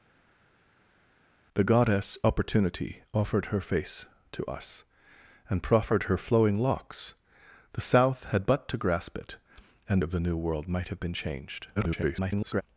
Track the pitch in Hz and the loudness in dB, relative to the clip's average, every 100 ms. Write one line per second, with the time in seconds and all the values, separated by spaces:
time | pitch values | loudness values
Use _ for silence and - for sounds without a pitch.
0 | _ _ _ _ _ _ _ _ _ _ | _ _ _ _ _ _ _ _ _ _
1 | _ _ _ _ _ - 101 113 117 98 | _ _ _ _ _ 0 4 6 6 4
2 | - - 110 - - 110 92 - 65 - | 0 2 2 2 2 2 2 -2 -8 -8
3 | _ 107 104 107 - 101 - 87 - - | _ -2 2 0 0 -4 0 -2 -2 -10
4 | - _ _ - - - - - _ _ | -12 _ _ -8 -8 -8 -10 -14 _ _
5 | _ - - - - 92 - 113 - 104 | _ -20 -20 -20 -4 -4 4 2 4 0
6 | - 92 - 117 107 101 131 104 - - | 2 -2 2 4 4 2 0 -2 -6 -12
7 | - - _ _ - - _ - - 123 | -12 -16 _ _ -20 -20 _ -6 4 4
8 | 131 131 - 101 95 139 - 117 92 85 | 4 0 -2 -2 2 -2 -2 -2 0 0
9 | - - - - _ - - _ - 95 | -4 -10 -12 -18 _ -20 -20 _ 0 0
10 | 82 87 87 82 82 78 85 90 87 95 | 2 0 0 0 -2 -2 -2 -4 -4 -6
11 | 85 85 87 67 76 - - 101 87 82 | -6 -6 -6 -8 -10 -14 -8 -4 -2 0
12 | 80 - 95 101 - 104 - | -2 -2 -4 -4 -2 -6 -6